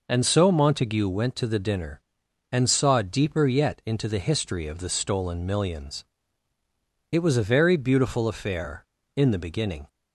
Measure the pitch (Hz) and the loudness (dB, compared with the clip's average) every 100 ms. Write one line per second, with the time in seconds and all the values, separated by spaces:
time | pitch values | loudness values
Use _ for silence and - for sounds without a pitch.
0 | - 123 120 156 185 165 147 143 120 107 | -2 0 2 4 4 4 2 2 -2 0
1 | 101 95 123 - 120 110 98 98 78 73 | 0 -2 -4 -4 -4 -2 -2 -4 -6 -12
2 | _ _ _ _ _ 123 123 - 143 127 | _ _ _ _ _ 0 2 2 4 2
3 | 95 135 151 156 143 127 143 - - 90 | 0 0 0 2 2 2 0 -4 -6 -4
4 | 110 104 113 156 - 92 76 87 90 - | -2 -4 -2 -2 -2 -6 -6 -8 -6 -4
5 | - 98 90 87 87 101 95 80 73 - | -2 -2 -2 -4 -2 -2 -2 -6 -10 -14
6 | - _ _ _ _ _ _ _ _ _ | -16 _ _ _ _ _ _ _ _ _
7 | _ 165 170 123 101 131 170 180 123 131 | _ 0 2 2 2 4 4 2 2 2
8 | 127 123 113 - 107 87 85 - _ _ | 2 0 -4 -4 -6 -6 -6 -12 _ _
9 | _ - 139 98 82 110 107 76 71 _ | _ 0 2 2 -4 -4 -4 -6 -12 _
10 | _ | _